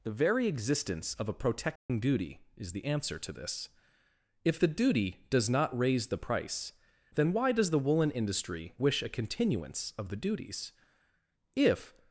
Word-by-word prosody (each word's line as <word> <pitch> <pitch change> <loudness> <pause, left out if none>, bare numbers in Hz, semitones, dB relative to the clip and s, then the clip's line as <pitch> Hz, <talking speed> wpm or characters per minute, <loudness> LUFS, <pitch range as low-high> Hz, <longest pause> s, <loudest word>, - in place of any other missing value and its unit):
The 110 - -5
very 235 - +3
existence 130 - -1
of 110 - -5
a 105 - -2
protecting 125 +1 -2
duty 115 - -1
is 90 - -9
the 100 - -7
answer 145 0 -1
to - - -7
this. - - -5 0.8
If 165 -1 +3
the 180 - +6
duty 105 - +1
does 125 -4 +4
not 130 0 +2
raise 125 -2 +2
the - - -2
price, - - -3 0.4
then 150 +3 +3
why 250 +4 +3
does 220 -7 +3
the 155 - +5
woolen 150 +2 +3
industry 95 - -3
wish 140 +1 +3
a - - -4
continuance 180 - -2
of 105 -3 -6
the 100 - -6
duties? 205 - -4 0.8
If - - +3
130 Hz, 165 wpm, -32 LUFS, 105-160 Hz, 0.8 s, the